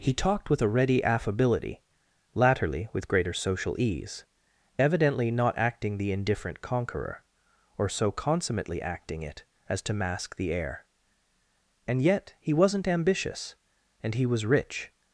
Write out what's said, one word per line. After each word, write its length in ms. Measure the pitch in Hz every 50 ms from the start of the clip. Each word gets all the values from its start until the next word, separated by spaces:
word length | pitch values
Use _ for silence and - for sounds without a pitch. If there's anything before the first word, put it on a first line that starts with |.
He 140 | - 135 131
talked 340 | - - 185 208 202 - -
with 140 | 151 -
a 60 | 123 104
ready 360 | 107 127 131 127 127 123 -
affability, 760 | - 117 113 - 110 101 101 131 123 110 82 - 55 - - _ _ _ _ _ _ _ _ _ _ _
latterly 540 | - 123 127 131 - - 80 76 80 98 - -
with 120 | 95 -
greater 280 | - - 95 87 90 85
social 440 | - - 98 92 90 - 92 - -
ease; 460 | 123 113 87 65 - - - - - _ _ _ _ _ _ _ _ _ _ -
evidently 520 | 131 151 170 165 160 143 139 127 120 117
not 280 | 117 120 120 120 - -
acting 400 | 113 120 - _ - 107 104 98
the 120 | 98 101
indifferent 520 | 95 98 98 101 104 - - 90 78 -
conqueror, 600 | - - 127 123 120 - - - 60 - - - _ _ _ _ _ _ _ _ _ _ _
or 140 | - 104 98
so 200 | - - 113 104
consummately 680 | - - - 147 160 175 - - 117 101 - - 87 85
acting 420 | - 85 85 - _ - 80 80
it 220 | 80 71 - - - _ _ _ _ -
as 140 | 95 95
to 100 | - -
mask 440 | 107 104 98 90 90 - - - -
the 180 | - 98 85 82
air. 320 | 90 80 67 65 - - _ _ _ _ _ _ _ _ _ _ _ _ _ _ _ _ _ _ _ _
And 140 | - 127 131
yet 340 | 131 170 196 196 _ - - _
he 140 | _ - 147
wasn't 340 | 156 185 196 196 196 185 190
ambitious, 680 | 175 170 165 180 190 - - - - - - - - _ _ _ _ _ _ _ _ _
and 120 | - 110 110
he 100 | 123 131
was 220 | 120 123 113 107
rich. 440 | 107 139 131 - _ - - - - _ _ _ _